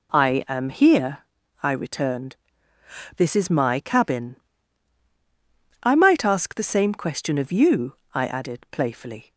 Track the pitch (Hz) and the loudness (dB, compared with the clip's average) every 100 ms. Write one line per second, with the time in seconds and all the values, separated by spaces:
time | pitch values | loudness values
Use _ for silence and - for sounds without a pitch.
0 | _ 151 135 135 - 131 131 - 302 269 | _ 2 2 0 -4 -6 -6 4 6 6
1 | 131 143 _ _ _ _ 139 135 - - | 0 -8 _ _ _ _ -4 -4 -6 -4
2 | 135 123 131 - _ _ _ _ - - | -4 -4 -10 -16 _ _ _ _ -20 -20
3 | - - 175 208 180 160 131 127 - 247 | -20 -2 0 0 2 2 2 -2 0 0
4 | 233 123 120 - _ _ _ _ _ _ | 0 -4 -6 -14 _ _ _ _ _ _
5 | _ _ _ _ _ _ _ _ 240 294 | _ _ _ _ _ _ _ _ 2 6
6 | 381 339 208 196 - - 214 202 202 202 | 6 4 2 0 -4 -8 -2 0 0 -2
7 | 170 143 - 147 135 190 320 208 127 _ | -6 -6 -4 -2 -2 2 4 2 -2 _
8 | _ 139 127 127 127 123 _ - 123 113 | _ -6 -4 -6 -8 -12 _ -4 -4 -4
9 | 123 110 _ | -14 -14 _